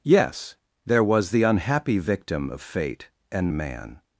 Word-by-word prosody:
Yes, - - +3 0.3
there 115 -1 +4
was 105 -3 +3
the 115 +2 +3
unhappy 110 - +2
victim 95 -8 -3
of 60 - -11
fate, - - -6 0.2
and 90 -4 -1
man. 70 -5 -8
100 Hz, 145 wpm, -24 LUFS, 80-110 Hz, 0.3 s, there